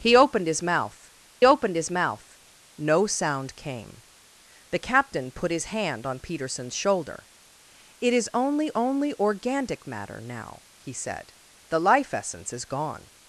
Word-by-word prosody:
He 230 +1 +7
opened 245 - +7
his 160 +1 0
mouth 170 0 -2 0.3
opened 255 - +6
his 165 +1 -1
mouth. 175 -3 -2 0.4
No 155 +6 +3
sound 140 -10 -2
came. 125 -8 -12 0.7
The 175 - 0
Captain 255 - +1
put 175 +4 -4
his 165 -2 -1
hand 200 - -4
on 130 -1 -5
Peterson's 130 -6 -7
shoulder. 195 -4 -1 0.7
"It 245 0 +2
is 240 -3 +2
only 285 +6 +1
only 270 +6 0
organic 240 +6 -1
matter, 100 -9 -10
now," 115 -1 -13
he - - -14
said. - - -8 0.4
"The 165 - +2
life 255 - +5
essence - - -6
is - - -7
gone." - - -7
180 Hz, 145 wpm, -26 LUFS, -, 0.7 s, He